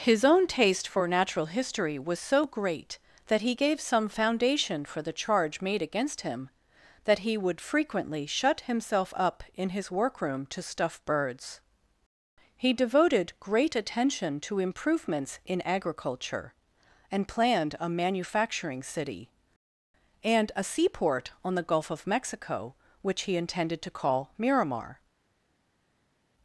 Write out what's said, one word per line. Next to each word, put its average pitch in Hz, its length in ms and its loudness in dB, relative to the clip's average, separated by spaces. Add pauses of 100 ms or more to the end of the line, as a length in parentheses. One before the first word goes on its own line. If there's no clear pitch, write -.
His 226 240 4
own 339 220 8
taste 202 400 2
for 180 200 0
natural 180 380 2
history 165 540 -4
was 170 200 -4
so 285 280 2
great 196 500 -6 (300)
that 214 140 2
he 247 120 0
gave 285 300 0
some 220 260 2
foundation 220 760 0
for - 160 -8
the 160 100 -6
charge 170 480 0
made 190 220 -2
against 220 400 -4
him 131 280 -6 (540)
that 208 160 4
he 220 180 0
would 180 220 0
frequently 156 680 -2
shut 277 360 0
himself 220 560 0
up 180 260 0 (120)
in 185 160 -2
his 190 200 -6
workroom 175 600 -2
to - 100 -8
stuff - 420 -4
birds. 143 560 -2 (960)
He 254 160 2
devoted 254 680 4
great 233 340 2
attention 220 640 0
to 196 200 -2
improvements 185 840 -2
in 185 200 -2
agriculture, 143 920 -4 (580)
and 196 160 0
planned 220 500 2
a 170 120 -4
manufacturing 175 920 -2
city, 123 460 -8 (960)
and 220 320 2
a 196 80 -2
seaport 185 680 0 (120)
on 185 120 0
the 175 80 0
Gulf 160 280 0
of 156 160 -6
Mexico 156 680 -4 (280)
which 190 220 -2
he 196 120 0
intended 165 460 -2
to 180 100 -10
call 135 460 0
Miramar. 165 640 0 (1400)